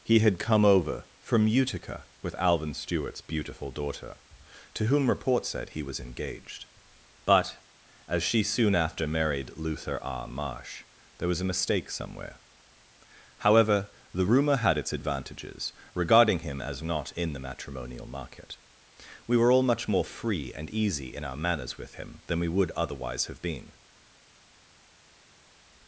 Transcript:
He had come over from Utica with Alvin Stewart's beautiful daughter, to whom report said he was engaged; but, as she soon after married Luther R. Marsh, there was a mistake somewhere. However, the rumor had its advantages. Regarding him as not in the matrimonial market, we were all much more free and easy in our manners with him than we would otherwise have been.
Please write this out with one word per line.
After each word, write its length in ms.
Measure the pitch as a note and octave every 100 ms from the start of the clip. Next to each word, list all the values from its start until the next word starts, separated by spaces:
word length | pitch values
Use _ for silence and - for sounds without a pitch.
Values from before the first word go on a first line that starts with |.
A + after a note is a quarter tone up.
He 160 | - A2+
had 200 | G#2+ F2+
come 260 | - G#2+
over 400 | G#2 G2 D2+ A#1+ - _
from 280 | - A2+ A2
Utica 580 | A#2+ C3 F#2 - - - _
with 100 | F2+
Alvin 380 | - F2+ E2+ D2+
Stewart's 480 | C2+ - E2 C2+ -
beautiful 480 | - D#2 D2 - C#2
daughter, 480 | C2 D2 C2+ A1+ G#1 _ - - - -
to 120 | -
whom 220 | A2 C#3+ C3
report 380 | G#2+ - B2
said 240 | - B1 A#1
he 140 | D#2
was 160 | C#2 -
engaged; 680 | B1+ B1 D2 A#1 - - - - - - - _
but, 360 | - F#2+ F2+ - _ _ _ - -
as 160 | F2
she 180 | - A2+
soon 320 | G2+ - G#2+
after 320 | F#2 D#2+ -
married 520 | D2+ D#2+ D#2+ C#2+ C2+ -
Luther 440 | D#2+ D2+ - C#2
R. 260 | C2+ B1+ A1+
Marsh, 580 | C2 D2 A#1+ - - - _ - -
there 80 | F2
was 120 | E2+
a 120 | F#2
mistake 400 | F2+ - G2+ -
somewhere. 500 | - G1+ G1+ G1+ - _ _ _ _ _ _ _ - - _
However, 540 | G#2 A2 G#2+ G2+ G2 - -
the 140 | F#2
rumor 320 | F#2 B2+ D3
had 220 | C3+ G#2+ D2+
its 160 | -
advantages. 800 | D2 D2 C#2 - - G1+ G1+ - - -
Regarding 440 | F2+ E2+ A2+ A2 F2
him 220 | D#2 C#2
as 200 | B1 C#2
not 300 | D#2+ D#2 -
in 200 | - E2+
the 60 | C#2+
matrimonial 680 | C2 C2 - C2+ B1 A#1+ A1+
market, 500 | C2+ B1+ - - - _ _ _ - - - -
we 80 |
were 160 | A#2+ A#2+
all 120 | B2+
much 260 | C3 A2+ -
more 160 | G2
free 480 | E2 - A2+ F#2 C2
and 140 | - D#2+
easy 440 | A2 G#2+ D2+ C2
in 120 | C2
our 120 | C#2+ C2+
manners 400 | E2+ D#2+ B1+ -
with 180 | A#1+
him 260 | - G1+ - -
than 120 | E2+
we 100 | E2+
would 220 | F#2 F2
otherwise 540 | E2 E2 C#2 B1 B1+
have 160 | - C#2
been. 320 | F2+ C#2+ D#2+ - _ _ _ _ _ _ _ _ _ _ _ _ _ _ _ _ _ _ _ _